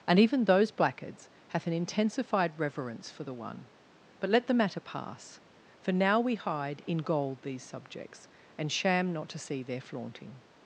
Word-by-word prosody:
And 175 +3 +7
even 230 +3 +6
those 200 +3 +6
blackguards - - -2 0.2
hath 170 0 -3
an 170 - 0
intensified 200 - 0
reverence 145 -6 -5
for 155 - -11
the 135 -3 -9
one; 115 -1 -12 0.5
but 195 - -2
let 240 +2 +5
the 260 - +3
matter 225 -6 +2
pass; - - -11 0.4
for 190 - -2
now 195 +3 +5
we 245 +1 +1
hide 145 -9 -4
in 170 - -1
gold 140 -5 -2
these 130 -2 -7
subjects, - - -14 0.3
and 155 -1 -3
sham 180 0 +2
not 155 -1 -7
to - - -9
see 145 -3 -6
their 125 0 -7
flaunting. - - -12
170 Hz, 175 wpm, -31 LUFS, 145-205 Hz, 0.5 s, And